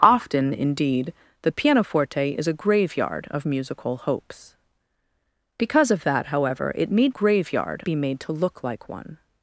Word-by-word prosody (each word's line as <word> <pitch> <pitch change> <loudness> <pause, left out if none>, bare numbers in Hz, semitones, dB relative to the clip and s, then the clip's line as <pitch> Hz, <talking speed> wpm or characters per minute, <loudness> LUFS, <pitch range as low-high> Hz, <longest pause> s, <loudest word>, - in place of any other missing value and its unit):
Often, 140 - +6
indeed, 140 0 -1 0.3
the 160 - +3
pianoforte 155 - +2
is 155 - -3
a 165 - +2
graveyard 200 +1 0
of 145 +1 -5
musical 135 -3 -4
hopes. - - -6 1.0
Because 280 +3 +4
of 190 -8 +1
that, 140 - +1
however, 140 -3 -1
it - - -2
need 255 +6 +4
graveyard 210 - 0
be 170 - -2
made 135 -2 -2
to 160 - -6
look 180 0 -3
like 120 -4 -7
one. - - -13
150 Hz, 145 wpm, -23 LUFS, 140-205 Hz, 1.0 s, Often